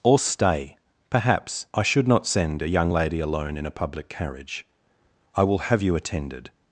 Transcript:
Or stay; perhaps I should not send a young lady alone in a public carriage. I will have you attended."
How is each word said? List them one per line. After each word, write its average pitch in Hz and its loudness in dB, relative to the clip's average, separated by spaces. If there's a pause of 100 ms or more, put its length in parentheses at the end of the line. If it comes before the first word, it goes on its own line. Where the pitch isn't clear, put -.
Or 131 8
stay; 78 0 (320)
perhaps - 0
I 107 0
should 131 2
not 120 4
send 78 0
a 80 -4
young 85 4
lady 82 0
alone 76 -4
in 76 -6
a 76 -6
public 80 -8
carriage. 67 -10 (720)
I 98 4
will 98 2
have 104 0
you 90 0
attended." 69 -8 (220)